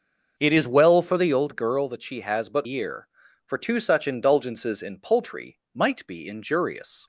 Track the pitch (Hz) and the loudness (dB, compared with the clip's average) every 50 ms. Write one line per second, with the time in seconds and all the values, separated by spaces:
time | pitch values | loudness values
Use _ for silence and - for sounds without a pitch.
0 | _ _ _ _ _ _ _ _ 151 147 151 160 135 120 120 143 156 170 175 175 | _ _ _ _ _ _ _ _ 2 4 4 4 2 4 6 8 8 8 8 6
1 | 165 175 185 170 180 170 135 127 147 147 - - 117 113 127 139 143 127 123 - | 4 2 0 0 2 2 2 0 0 -2 -4 -4 -4 -2 -2 -2 -4 -4 -8 -12
2 | - - 135 117 98 104 104 113 110 101 104 147 - 117 135 131 101 80 62 58 | -12 -12 -12 -10 -4 -2 -2 -2 -2 -2 -4 -4 -4 -2 -6 -6 -6 -6 -8 -12
3 | - _ _ _ _ _ _ _ _ _ 139 - - - 233 233 - - 170 147 | -16 _ _ _ _ _ _ _ _ _ -6 -6 -2 -2 -2 0 2 2 2 2
4 | - 143 131 120 - 139 147 143 120 127 117 - - 117 107 - - 101 98 - | 0 -4 -6 0 2 2 2 4 2 -4 -8 -6 -4 -4 -6 -6 -8 -12 -12 -14
5 | - - 226 240 - - - - 60 64 _ _ _ _ _ - 185 262 269 - | -2 0 0 0 0 -4 -14 -14 -16 -16 _ _ _ _ _ -2 -2 -2 -2 -6
6 | - - 90 82 76 92 104 110 104 - 147 175 170 107 69 - - - - - | -12 -12 -12 -12 -10 -12 -12 -12 -6 -4 -2 -2 -2 -4 -6 -10 -14 -14 -14 -14
7 | - | -14